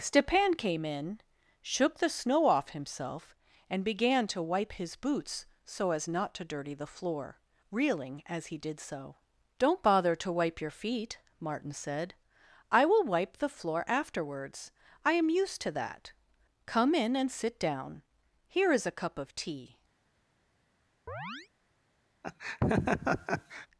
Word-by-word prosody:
Stepan 350 Hz, +7 st, +5 dB
came 175 Hz, -, -1 dB
in, 155 Hz, +7 st, -5 dB, 0.4 s
shook 305 Hz, +4 st, +2 dB
the 340 Hz, -1 st, +4 dB
snow 285 Hz, +2 st, +3 dB
off 140 Hz, -, +5 dB
himself 145 Hz, -3 st, -9 dB, 0.3 s
and 190 Hz, +1 st, -1 dB
began 240 Hz, +4 st, +3 dB
to 190 Hz, -3 st, -3 dB
wipe 185 Hz, +6 st, -1 dB
his 175 Hz, -4 st, -7 dB
boots 280 Hz, +2 st, -3 dB, 0.2 s
so 190 Hz, -5 st, -1 dB
as 155 Hz, +1 st, -1 dB
not 180 Hz, +5 st, -2 dB
to 180 Hz, -, -8 dB
dirty 145 Hz, -2 st, -7 dB
the 145 Hz, +1 st, -9 dB
floor, 160 Hz, -6 st, -6 dB, 0.3 s
reeling 165 Hz, -, -1 dB
as 165 Hz, -2 st, -6 dB
he 160 Hz, -, -8 dB
did 155 Hz, 0 st, -7 dB
so. 135 Hz, -3 st, -11 dB, 0.4 s
"Don't 315 Hz, +9 st, +4 dB
bother 190 Hz, -5 st, +6 dB
to 180 Hz, +2 st, -4 dB
wipe 170 Hz, -2 st, 0 dB
your 155 Hz, -, -3 dB
feet," 220 Hz, +5 st, -5 dB, 0.2 s
Martin 145 Hz, -2 st, -6 dB
said; 150 Hz, +5 st, -5 dB, 0.6 s
"I -, -, +9 dB
will 425 Hz, +4 st, +7 dB
wipe 175 Hz, -, -1 dB
the 290 Hz, -1 st, 0 dB
floor 170 Hz, -, -3 dB
afterwards; 165 Hz, -, -3 dB, 0.3 s
I 300 Hz, -, +6 dB
am 330 Hz, -2 st, +4 dB
used 370 Hz, +2 st, +1 dB
to -, -, -2 dB
that. -, -, -7 dB, 0.5 s
Come 250 Hz, +8 st, +4 dB
in 265 Hz, -3 st, +2 dB
and 265 Hz, 0 st, +1 dB
sit 235 Hz, -1 st, -4 dB
down. 145 Hz, -7 st, -3 dB, 0.4 s
Here 370 Hz, -1 st, +4 dB
is 240 Hz, -9 st, +3 dB
a 175 Hz, +1 st, -3 dB
cup 170 Hz, -5 st, -5 dB
of 140 Hz, -1 st, -9 dB
tea." 145 Hz, -8 st, -8 dB
185 Hz, 140 wpm, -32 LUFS, -, 0.6 s, I